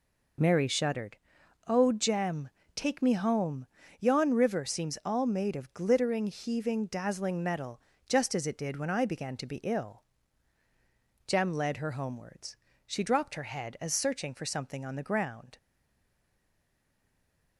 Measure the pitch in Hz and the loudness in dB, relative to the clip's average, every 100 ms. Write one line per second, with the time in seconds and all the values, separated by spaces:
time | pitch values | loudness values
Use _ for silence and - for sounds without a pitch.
0 | _ _ _ - 165 170 135 - 151 135 | _ _ _ 2 4 6 4 2 0 -2
1 | 107 - _ _ _ _ - 233 254 214 | -8 -14 _ _ _ _ 2 6 6 4
2 | 226 202 190 160 135 _ _ - 294 285 | 2 2 0 -2 -6 _ _ -4 -2 2
3 | 254 208 214 233 170 139 127 _ - - | 2 4 2 2 0 -4 -10 _ -20 0
4 | 220 277 302 233 247 190 135 - 160 - | 4 4 4 6 4 2 -2 -4 -4 -4
5 | 190 226 254 190 202 160 127 - 185 254 | -2 0 2 0 0 -4 -8 -4 4 4
6 | 240 226 214 - - 233 220 226 208 180 | 4 0 -2 -6 -4 -2 0 -2 -2 -2
7 | 196 190 190 175 175 170 127 117 _ _ | -2 -2 -2 -2 -2 -4 -6 -12 _ _
8 | _ 262 247 175 147 - 143 139 151 202 | _ 2 2 -2 -2 -4 -6 -4 -2 0
9 | 254 156 135 131 127 143 - 220 110 - | 0 -2 -6 -8 -8 -6 -2 -2 -4 -12
10 | _ _ _ _ _ _ _ _ _ _ | _ _ _ _ _ _ _ _ _ _
11 | _ _ - 190 185 151 147 143 151 120 | _ _ -2 0 2 0 -2 -2 -6 -4
12 | 131 123 113 - - - _ _ _ - | -6 -8 -14 -16 -18 -18 _ _ _ -4
13 | 196 269 302 160 123 135 117 - 160 - | 0 0 0 -8 -8 -8 -8 -8 -4 -2
14 | 269 262 147 127 151 151 135 135 135 135 | -2 -2 -8 -8 -6 -6 -6 -8 -6 -8
15 | 147 214 156 113 127 - _ _ _ _ | -2 -2 -2 -6 -18 -20 _ _ _ _
16 | _ _ _ _ _ _ _ _ _ _ | _ _ _ _ _ _ _ _ _ _
17 | _ _ _ _ _ | _ _ _ _ _